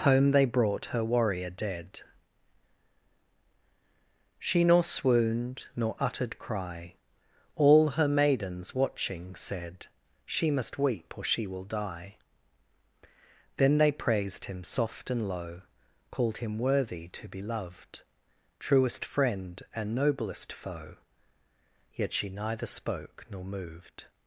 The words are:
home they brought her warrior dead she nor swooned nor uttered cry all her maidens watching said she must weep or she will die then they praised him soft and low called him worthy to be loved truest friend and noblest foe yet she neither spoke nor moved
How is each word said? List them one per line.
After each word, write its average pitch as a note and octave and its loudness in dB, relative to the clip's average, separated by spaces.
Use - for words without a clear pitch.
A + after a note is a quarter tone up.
home C#3 6
they C#3 6
brought A2 0
her A2+ -2
warrior G#2 0
dead F#2 -6
she - 2
nor F3 6
swooned A#2+ 2
nor A#2 0
uttered B2+ -4
cry F2 -6
all D3+ 8
her C#3+ 2
maidens B2 0
watching F#2 -4
said F2 -8
she - -2
must C#3 -2
weep C3 -2
or G2+ -8
she - -2
will F#2+ -6
die G2+ -6
then C#3 6
they D3+ 6
praised G#2 -2
him F#2 -8
soft - -2
and A#2 0
low F2 -6
called A#2 0
him G#2+ -4
worthy A2+ 0
to - -12
be G2 -8
loved G2+ -8
truest C3 4
friend F#2+ -2
and A2 -2
noblest B2+ 0
foe E2 -10
yet G#2 -2
she G2+ -4
neither G#2+ -4
spoke - -6
nor F#2 -8
moved F2+ -10